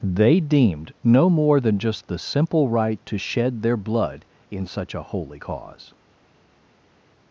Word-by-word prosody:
They 105 - +4
deemed 125 - +1
no 125 +9 +6
more 150 -4 +4
Than 110 -5 +1
just 110 +2 -4
the 90 - -5
simple 150 - 0
right 110 -2 0
to 105 - -5
shed 120 +3 -2
Their 115 +1 +1
blood 110 +2 -3 0.2
in 95 -2 -7
such 90 - -8
a - - -7
holy 70 +1 -9
cause. - - -12
115 Hz, 150 wpm, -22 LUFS, 100-140 Hz, 0.2 s, no